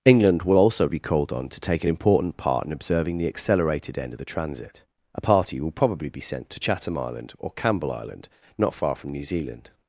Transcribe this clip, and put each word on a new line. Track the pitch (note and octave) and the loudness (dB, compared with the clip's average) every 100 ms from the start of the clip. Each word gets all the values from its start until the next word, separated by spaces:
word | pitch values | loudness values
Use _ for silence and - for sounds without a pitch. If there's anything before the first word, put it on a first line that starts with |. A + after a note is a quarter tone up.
England | C3 B2+ G2+ F2 | 8 8 6 4
will | F2 F#2+ | 4 6
also | G#2 - D2 | 6 4 -2
be | D#2 | -2
called | - D#2 D2 | 0 0 0
on | B1 C2 | -4 -8
to | - | -8
take | - E2+ | -2 0
an | E2+ | 0
important | D#2+ G#2+ F#2+ F2+ - | 2 4 4 2 -2
part | - B1+ | -2 0
in | - | -2
observing | D#2 - E2+ E2 E2+ | -8 -2 0 0 -2
the | E2+ | -4
accelerated | - - F#2+ D#2+ D2 - C#2+ | -2 2 2 2 -2 -4 -8
end | B1+ | -8
of | A#1+ | -10
the | |
transit. | C#2 - D#2 C2 - - _ _ _ | -8 -6 -6 -8 -12 -18 _ _ _
A | - | -6
party | - G2+ - C2 | 4 4 4 -4
will | D#2 | -6
probably | - B2+ E2 D2 | 0 0 0 -8
be | C2+ | -8
sent | - B1+ - | -8 -8 -10
to | - | -6
Chatham | - F#2 - D#2+ | -4 -2 -4 -4
Island | B1 A#1 A#1 - | -6 -8 -14 -12
or | D2+ | -12
Campbell | - A#2+ G2+ D2 | -2 0 0 -2
Island, | A#1 A1 G1+ - _ _ - | -6 -10 -14 -18 _ _ -2
not | G#2 | -2
far | - D2+ C2+ | 0 -2 -2
from | C#2+ | -6
New | C#2 | -8
Zealand. | D2 F2 C2+ A#1 - _ | -4 -4 -4 -10 -18 _